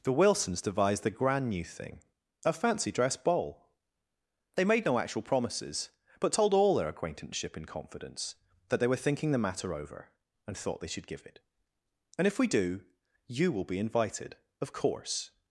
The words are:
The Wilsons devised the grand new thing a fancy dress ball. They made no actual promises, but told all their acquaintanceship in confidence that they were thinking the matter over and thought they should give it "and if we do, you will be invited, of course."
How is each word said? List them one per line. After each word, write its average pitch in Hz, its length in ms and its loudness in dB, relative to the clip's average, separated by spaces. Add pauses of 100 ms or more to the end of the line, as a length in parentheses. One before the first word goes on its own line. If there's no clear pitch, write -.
The 131 100 0
Wilsons 170 480 4
devised 101 420 2
the 110 80 0
grand 131 380 0
new 90 140 -2
thing - 380 -12 (420)
a 160 100 4
fancy 226 380 0
dress 127 240 2
ball. 131 540 -2 (840)
They 185 100 2
made 220 180 4
no 131 140 2
actual 110 240 -2
promises, - 720 -2 (280)
but 185 140 2
told 208 200 4
all 196 220 6
their 87 120 2
acquaintanceship - 680 -6
in 80 100 -10
confidence - 680 -10 (340)
that 123 100 2
they 123 80 2
were 127 80 4
thinking 147 360 0
the 139 60 2
matter 95 360 -2
over - 360 -10 (380)
and 98 100 -8
thought - 240 -6
they 87 60 -8
should - 180 -8
give - 200 -10
it - 140 -20 (760)
"and 170 80 2
if 202 140 2
we 254 80 4
do, 95 360 2 (440)
you 151 240 2
will 98 120 -2
be 90 140 -2
invited, 110 600 -2 (220)
of - 140 -6
course." - 580 -2 (180)